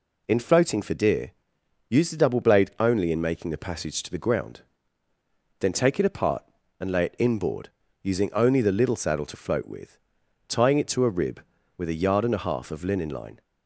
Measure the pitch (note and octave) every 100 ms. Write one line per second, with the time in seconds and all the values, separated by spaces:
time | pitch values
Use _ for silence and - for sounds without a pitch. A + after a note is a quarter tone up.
0 | _ _ - A#2 - E3+ E3+ G#2+ - D#2
1 | G#2+ C#2+ B1 _ _ _ _ _ _ B2
2 | E3+ D#3 C#3+ A#2+ A#2 G2+ G2 - A#2 A#2
3 | E2+ D#2+ E2 E2 E2+ D2+ - E2 D#2 -
4 | - F2 G#2+ A2 A1+ A#1 _ _ _ _
5 | _ _ _ _ _ _ G2 - C3 -
6 | F#3+ - E2+ C#2 _ _ _ _ F#2 F2+
7 | F2 - A#2+ A2 F2 G#1 - _ _ _
8 | F#2+ F#2 G2+ G#2 B2 C3+ G#2 G2 B2+ A#2
9 | D#2+ D2+ D2 - - D2 G#1 G1+ G1+ _
10 | _ _ _ _ _ - B2 D3 - -
11 | B2 F2 C2+ - _ _ _ - E2+ E2
12 | F#2+ G2+ A#2 G#2 F2+ C2+ - D#2 F2+ G2
13 | D#2 C2 A1 G#1+ _ _